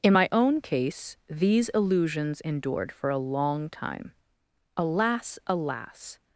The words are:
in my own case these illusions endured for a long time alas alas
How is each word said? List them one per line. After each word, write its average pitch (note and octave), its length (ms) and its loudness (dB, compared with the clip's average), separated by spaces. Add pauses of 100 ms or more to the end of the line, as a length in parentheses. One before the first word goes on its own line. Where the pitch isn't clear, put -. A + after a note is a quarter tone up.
in G3 120 8
my F#3 180 6
own C4+ 300 2
case - 560 -4 (100)
these G3+ 440 2
illusions E3 760 0
endured C#3 480 -4
for - 160 -4
a C#3 80 0
long C#3+ 540 -2
time - 420 -10 (640)
alas G#3+ 720 -2
alas D3 720 -6 (160)